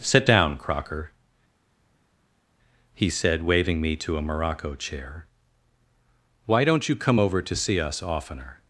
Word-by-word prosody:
"Sit 135 +3 +5
down, 95 - +6
Crocker," 75 +3 -7 1.8
he - - 0
said, 80 0 0
waving 90 -1 +2
me 80 -1 -1
to 80 0 -4
a 75 - -5
morocco 80 -1 -4
chair. 70 +4 -10 1.2
"Why 115 +4 +4
don't 160 0 +2
you 150 - +2
come 125 -6 +2
over 95 -3 +2
to - - -6
see - - +1
us - - -4
oftener?" 65 0 -8
80 Hz, 140 wpm, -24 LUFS, 75-105 Hz, 1.8 s, down